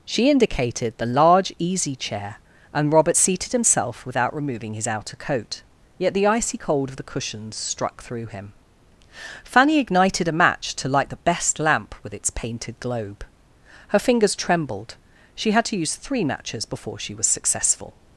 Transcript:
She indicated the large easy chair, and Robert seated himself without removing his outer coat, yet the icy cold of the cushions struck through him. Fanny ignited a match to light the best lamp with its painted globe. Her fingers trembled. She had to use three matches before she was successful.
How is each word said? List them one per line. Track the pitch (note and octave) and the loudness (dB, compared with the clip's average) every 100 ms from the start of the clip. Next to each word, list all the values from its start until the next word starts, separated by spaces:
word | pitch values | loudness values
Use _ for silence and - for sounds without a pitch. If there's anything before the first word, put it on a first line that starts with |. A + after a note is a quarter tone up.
She | - - B3+ | -4 2 4
indicated | C#4+ A3+ - B2 - A2+ - | 6 4 2 -2 -2 -6 -4
the | |
large | A#2 B2+ D#3+ F#3 F#3 - | 0 4 6 6 4 -4
easy | E3+ F#3 D3 | -2 -2 -4
chair, | C3 - G#2 G2+ - _ _ _ | -6 -6 -6 -8 -12 _ _ _
and | C#3+ D3 | -2 4
Robert | D#3 D#3+ E3+ | 6 6 2
seated | - F3+ - | 2 0 -2
himself | A#3 A#3 - A2+ - B2+ | 0 2 2 0 -8 -6
without | B2+ A#2+ | 0 0
removing | D3+ C#3+ A2+ A2 | 0 -6 -6 -8
his | G#2+ A2 | -6 -4
outer | G#2+ - - | -4 -6 -12
coat, | - C3+ - - - _ _ _ | -4 -4 -4 -14 -16 _ _ _
yet | F3+ | 0
the | F#3+ G3+ | 2 2
icy | A3+ - A#3+ | 2 -2 -6
cold | - D3 C3+ | 0 0 0
of | C3+ | -6
the | |
cushions | - C#3 - G#2+ A2 - | -8 -6 -6 -10 -12 -10
struck | - - A#2 - | -8 -6 -6 -8
through | - A#2+ A#2 | -10 -10 -8
him. | G2+ G2+ - _ _ _ _ - - - - | -12 -14 -20 _ _ _ _ -20 -18 -16 -16
Fanny | - B3 C#4 D#4 | 2 4 6 4
ignited | B3 F3+ F#3+ - E3+ | 4 4 4 2 -2
a | |
match | D#3 D#3+ - - - | 4 2 2 -8 -6
to | C#3 | 0
light | C#3 C3 | 0 0
the | - | -2
best | - E3+ - - | 0 0 -2 0
lamp | D#3 C3 G2+ - | 2 0 -2 -14
with | G#2+ | -14
its | G#2 - | -8 -6
painted | - A#2 A#2 - A2+ | -6 -6 -8 -10 -8
globe. | B2 A#2+ G2+ G2+ - _ _ _ - - - | -6 -4 -6 -10 -16 _ _ _ -20 -20 0
Her | G#3 | 2
fingers | - A#3+ G3+ - | 4 4 2 0
trembled. | - F3 C#3+ G2+ A2 - _ _ _ | 0 0 0 -8 -10 -20 _ _ _
She | - A3 | -4 2
had | G#3+ A3+ | 2 2
to | G3+ | -2
use | D#3 - | -2 -4
three | - C4+ | -4 0
matches | D#3 A2+ - A#2 | 0 -2 -8 -8
before | - B2+ - G#2 | -8 -8 -10 -10
she | - | -10
was | G#2+ - | -2 -2
successful. | - - G2+ - - G2 _ _ | 0 -2 0 0 -2 -6 _ _